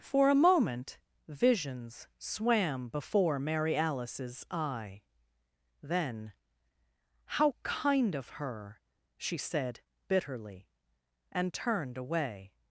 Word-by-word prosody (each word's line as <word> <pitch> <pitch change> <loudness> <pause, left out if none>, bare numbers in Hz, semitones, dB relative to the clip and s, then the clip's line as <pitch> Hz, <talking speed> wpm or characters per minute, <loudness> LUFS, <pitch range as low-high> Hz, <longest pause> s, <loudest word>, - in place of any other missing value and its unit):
For 275 0 +4
a 280 - +6
moment, 275 - +4 0.3
visions 140 - 0
swam 190 - +1
before 150 - +1
Mary 155 +2 0
Alice's 130 -4 -3
eye. 115 - -4 0.8
Then, 130 - -3 0.9
"How 295 -3 +3
kind 270 - +2
of 135 -3 -6
her!" 110 -7 -8 0.4
she - - -3
said, 125 -3 -3 0.3
bitterly; 115 - -2 0.6
and 180 -1 -1
turned 160 - -2
away. 125 - -4
145 Hz, 95 wpm, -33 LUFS, 120-190 Hz, 0.9 s, a